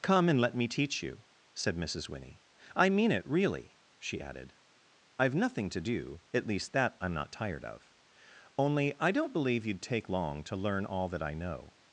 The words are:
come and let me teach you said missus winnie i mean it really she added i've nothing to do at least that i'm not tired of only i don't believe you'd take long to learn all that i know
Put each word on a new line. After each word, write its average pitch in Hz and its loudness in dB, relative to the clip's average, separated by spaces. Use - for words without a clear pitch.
come 180 6
and 139 6
let 120 2
me 120 2
teach 143 -2
you 67 -8
said 90 -2
missus 82 -4
winnie 69 -12
i 185 6
mean 208 4
it 104 0
really 139 -2
she - -8
added 65 -12
i've 131 2
nothing 175 0
to 92 -4
do 80 -4
at 123 0
least 101 -2
that 127 2
i'm 90 -2
not 76 -4
tired 80 -6
of 55 -14
only 143 2
i 165 4
don't 277 0
believe 123 2
you'd 98 -2
take 117 -2
long 80 0
to - -6
learn 98 0
all 92 -2
that 85 -4
i 76 -2
know 78 -8